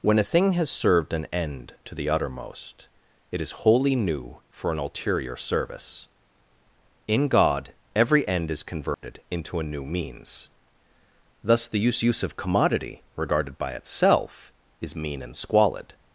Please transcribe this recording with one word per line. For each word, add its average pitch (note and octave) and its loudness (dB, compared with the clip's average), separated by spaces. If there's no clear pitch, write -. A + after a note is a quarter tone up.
When G#2+ 6
a G#2+ 4
thing F#3 2
has E3+ 0
served F2 4
an D#2+ -2
end D2 -6
to - -12
the D2 -4
uttermost, C2+ -4
it F2 -4
is - -6
wholly C3 4
new D2+ -4
for - -4
an D#2 -2
ulterior C#2+ -4
service. - -4
In B2+ 2
God, D#2+ 2
every C3+ 4
end E2+ 0
is D#2 -2
converted - -6
into E2+ -4
a D#2+ -2
new D2 -6
means. C#2 -4
Thus A#2 4
the G#2+ -2
use A#2 2
use A#2 2
of F#2 -6
commodity, F2+ 0
regarded D2+ -2
by C2+ -4
itself, - 0
is D#2+ -8
mean D2+ -6
and B1 -12
squalid. G2 2